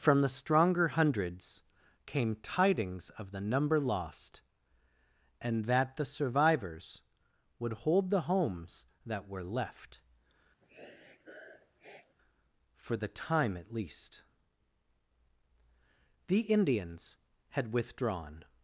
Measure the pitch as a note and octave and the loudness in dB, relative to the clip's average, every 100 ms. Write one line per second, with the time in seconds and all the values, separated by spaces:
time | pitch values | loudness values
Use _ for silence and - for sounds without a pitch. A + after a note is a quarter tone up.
0 | - C#3 C#3 - - D#3 F3+ F3 E3 D#3+ | 6 6 4 -2 2 4 4 4 2 4
1 | D#3 A2+ F2 F2+ - - _ _ _ _ | 4 2 -2 -6 -10 -12 _ _ _ _
2 | - D3 A2+ A2 - - G3 D3+ F#2 F#2 | -6 -2 0 -2 -4 2 2 2 -2 -4
3 | - - G2 G2 G2+ C3 D3 D#3 C3+ G2 | -10 -10 -10 -4 0 2 2 2 2 -2
4 | D#2+ - - - _ _ _ _ _ _ | -4 -8 -12 -12 _ _ _ _ _ _
5 | _ _ _ _ B2 A2+ G#2+ B2+ C3 - | _ _ _ _ -2 -2 2 2 2 -2
6 | C#3+ - C3+ B2+ D#3 D#3 F#2+ D#2+ - - | -4 -2 0 4 4 4 -2 -8 -10 -12
7 | _ _ _ _ _ _ A#2 A2 D3+ F3+ | _ _ _ _ _ _ -6 -2 2 2
8 | F#3 F#3+ C#3 F#3+ C#3 F2 E2 - - _ | 2 -2 2 2 2 -2 -8 -10 -12 _
9 | A2+ G#2 G2 F#2+ F2+ A#2 G#2+ - - - | -6 -6 -6 -8 -4 -4 -6 -10 -20 -20
10 | _ _ _ _ _ _ _ - - - | _ _ _ _ _ _ _ -20 -20 -20
11 | - - - - - - _ _ - - | -20 -20 -20 -20 -20 -20 _ _ -20 -20
12 | _ _ _ _ _ _ _ _ - A2+ | _ _ _ _ _ _ _ _ -4 -4
13 | G#2 - - D#3+ B2 F2 E2+ A2+ F2+ - | -4 -6 -2 2 2 -2 -6 -6 -6 -8
14 | - - _ _ _ _ _ _ _ _ | -10 -14 _ _ _ _ _ _ _ _
15 | _ _ _ _ _ _ _ _ _ _ | _ _ _ _ _ _ _ _ _ _
16 | _ _ - G3 A3 G#3+ E3+ A2+ F2 E2+ | _ _ 0 0 4 4 6 2 0 -8
17 | - - _ _ _ - A#2 A#2+ A2+ - | -10 -12 _ _ _ -4 0 0 -2 -2
18 | A#2+ F2+ D2+ D#2 - _ | -2 -2 -6 -16 -20 _